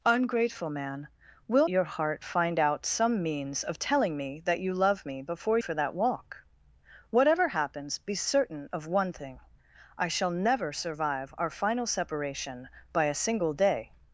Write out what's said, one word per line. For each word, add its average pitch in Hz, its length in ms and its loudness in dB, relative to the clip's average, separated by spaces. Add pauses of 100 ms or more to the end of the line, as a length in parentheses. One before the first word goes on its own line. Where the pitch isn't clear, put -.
Ungrateful 233 680 2
man, 143 380 -6 (380)
will 285 220 4
your 185 180 2
heart 151 380 -2
find 170 360 0
out 147 260 2
some 226 380 0
means 143 420 -4
of - 140 -6
telling 208 400 0
me 139 220 -6
that 175 200 0
you 185 140 -2
love 196 320 2
me 135 160 -8
before 170 400 0
for 175 100 -6
that 147 220 0
walk. 202 500 -2 (640)
Whatever 302 400 4
happens, 147 480 -4
be - 180 -6
certain 165 580 -2
of 156 160 -6
one 185 240 2
thing: 135 260 -12 (580)
I 175 120 0
shall 180 240 0
never 190 400 0
survive 147 680 -4
our 165 140 -2
final 233 340 0
separation 143 840 -4 (220)
by 160 140 4
a 147 80 2
single 180 400 0
day. 143 380 2 (220)